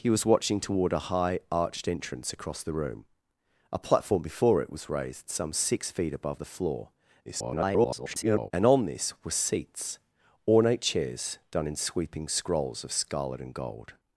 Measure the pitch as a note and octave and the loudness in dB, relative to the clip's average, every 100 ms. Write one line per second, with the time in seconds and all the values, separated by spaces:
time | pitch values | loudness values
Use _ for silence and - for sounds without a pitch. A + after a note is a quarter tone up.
0 | A#2+ A2 A2 A2+ - G2+ - G2 F2+ E2 | 4 4 6 6 6 -2 0 2 2 0
1 | - F2+ F2+ F#2 _ E2+ E2+ - - E2+ | 0 0 0 -2 _ -2 -2 -2 -4 -4
2 | - - - - - - - D#2 C#2+ G#1+ | -6 -8 -8 -8 -10 -8 -6 -4 -4 -8
3 | - _ _ _ _ _ _ - - - | -16 _ _ _ _ _ _ -10 2 2
4 | - F#2+ D#2+ - A#2+ F#2 - - - D2 | 4 0 0 4 6 6 2 -8 -6 -4
5 | B1+ C2 - - D#2+ D2+ - A#2+ - - | -4 -10 -10 -6 -4 -2 0 -2 -2 -2
6 | E2 C#2 D2 C#2+ - - F2+ B1+ G#1+ _ | -2 -2 -6 -6 -12 -4 -2 -2 -8 _
7 | _ _ A#1 - A#1 D#2 G2 G2 - - | _ _ -12 -8 -6 -2 2 4 2 0
8 | - - A2 G#2+ G#1+ F2 A2+ C3+ F#2+ B1 | -8 -2 0 0 0 4 6 6 4 -4
9 | - - E2 - - F#2+ C#2 - - - | -6 -6 -6 -2 0 -2 -4 -10 -10 -10
10 | _ _ _ _ - A2 A#2 B2 - F2 | _ _ _ _ 6 8 8 2 0 -2
11 | C2 B1 - - _ E2 D2+ D2+ - F2+ | -2 -6 -10 -10 _ -2 -2 -4 -4 -2
12 | E2 D#2+ D2+ - - D#2+ C2+ A1+ C#2 - | -4 -6 -4 -4 -2 -2 -2 -6 -6 -6
13 | - D2 C2+ B1+ B1+ B1 B1+ G#1+ A1 - | -4 -4 -4 -6 -10 -8 -8 -10 -16 -20
14 | _ | _